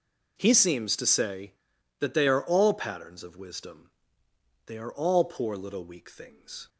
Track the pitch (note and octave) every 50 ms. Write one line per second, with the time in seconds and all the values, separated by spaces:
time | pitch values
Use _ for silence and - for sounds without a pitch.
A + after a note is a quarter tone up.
0 | _ _ _ _ _ _ _ _ - G#3 B3 - - F#3 D3 B2 A2 G2+ - -
1 | - - - - A#2 G#2 G2 F#2+ G2 G2+ _ _ _ _ _ _ _ _ _ _
2 | D3 C#3+ - D#3 C#3+ C#3 C3+ C#3 - - F3 F#3 G#3 G#3+ G3+ - - G#2+ F#2+ F2
3 | E2 E2 F2+ F2 F2+ F2 F2 F2+ F#2+ F2+ F2 - - F2+ E2 D2+ - _ _ _
4 | _ _ _ _ _ _ _ _ _ _ _ _ _ - A2+ A2 A2+ A#2 - C#3
5 | D3+ F3 F#3 F3+ E3 E3+ - - B2 A2 G#2 F#2+ F#2+ G2 F#2+ F#2+ E2+ F2 F2 F2
6 | _ - - - - - - _ _ - - - - _ _